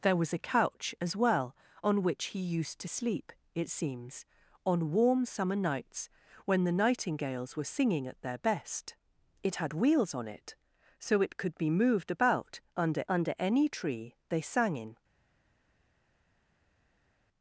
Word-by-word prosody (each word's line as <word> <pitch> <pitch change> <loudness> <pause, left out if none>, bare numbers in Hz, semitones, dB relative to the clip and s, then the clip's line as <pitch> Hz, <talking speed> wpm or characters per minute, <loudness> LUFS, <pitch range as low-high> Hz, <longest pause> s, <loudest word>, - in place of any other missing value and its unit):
There 195 -2 +5
was 170 -1 0
a 170 - 0
couch 235 +4 +1
as 175 +1 -2
well 200 - +3 0.3
on 205 -1 +4
which 175 -6 0
he 180 -4 -2
used 160 -3 -4
to - - -7
sleep, 230 +5 -3 0.2
it 170 -2 -3
seems, 130 -5 -5 0.4
on 170 -4 +1
warm 250 +4 +5
summer 195 -4 -1
nights 165 -9 -2 0.4
when 190 -2 +3
the 175 - +2
nightingales 155 - 0
were 150 - -4
singing 190 - +2
at 130 - -12
their 125 -1 -5
best; 220 - -2 0.5
it 195 -2 0
had 160 -4 -3
wheels 240 - +4
on 120 -3 -5
it 105 - -13 0.5
so 210 -2 +3
it 195 - 0
could 185 -4 -4
be 160 -2 0
moved 200 +1 +3
about 245 +6 +2 0.2
under 160 -4 +1
under 175 -4 +1
any 260 +11 +3
tree 120 - -5
they 165 -2 0
sang 225 - +1
in. 110 -1 -11
175 Hz, 150 wpm, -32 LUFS, 150-210 Hz, 0.5 s, There